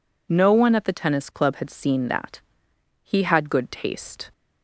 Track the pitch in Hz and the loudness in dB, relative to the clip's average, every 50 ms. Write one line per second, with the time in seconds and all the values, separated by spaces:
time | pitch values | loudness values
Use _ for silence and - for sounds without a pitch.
0 | _ _ _ _ _ _ 170 175 185 202 214 226 240 240 226 220 - - 180 - | _ _ _ _ _ _ 2 4 4 6 6 6 4 4 2 2 0 -2 -6 -2
1 | - 160 147 143 - - _ - 147 139 135 - 143 143 - - - 143 135 131 | -2 -2 -2 -2 -4 -8 _ 0 0 0 0 -2 -10 -10 -10 -4 -2 -2 0 0
2 | 127 120 - - - - - - _ _ _ _ _ _ _ _ _ _ _ _ | -2 -2 -4 -4 -4 -8 -18 -20 _ _ _ _ _ _ _ _ _ _ _ _
3 | _ _ - 196 185 175 175 160 151 147 - 131 123 - - - - - - - | _ _ -2 -2 2 2 2 2 2 0 -2 -2 -2 -4 -12 -8 -8 -8 -8 -8
4 | - - - - - - _ _ _ _ _ _ | -12 -16 -14 -16 -18 -20 _ _ _ _ _ _